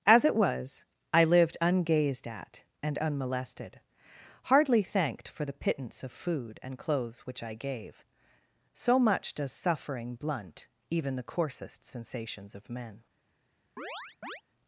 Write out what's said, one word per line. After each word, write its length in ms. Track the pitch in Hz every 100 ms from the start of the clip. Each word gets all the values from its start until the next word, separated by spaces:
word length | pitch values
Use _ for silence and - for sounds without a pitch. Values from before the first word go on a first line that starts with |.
As 200 | - 233
it 100 | 294
was, 480 | 226 170 127 131 - _ _ _
I 100 | 165
lived 340 | 160 175 165 -
ungazed 640 | 175 185 165 156 147 131
at 380 | 120 107 - - _ _
and 160 | 151 143
unmolested, 840 | 156 143 131 127 127 - 110 - _ _ - - - -
hardly 360 | - 269 269 233
thanked 460 | 185 202 147 - -
for 180 | -
the 80 | 143
pittance 500 | - 202 - 123 -
of 80 | 131
food 480 | - - 156 113 110
and 140 | 131 131
clothes 440 | - 143 120 117
which 220 | - -
I 100 | 113
gave; 500 | 110 139 123 92 - _ _ _ _ _ _ _
so 240 | - - 254
much 380 | 233 190 -
does 160 | - 139
suffering 640 | - 180 160 - 127 120
blunt 540 | 120 151 127 92 - - _ _
even 280 | 170 139 131
the 120 | -
coarsest 560 | - 156 - 95 -
sensations 720 | - 123 117 120 113 - 101
of 120 | 107 -
men. 360 | 123 120 107 _ _ _ _ _ _ _ - - 762 - _ 240 - _ _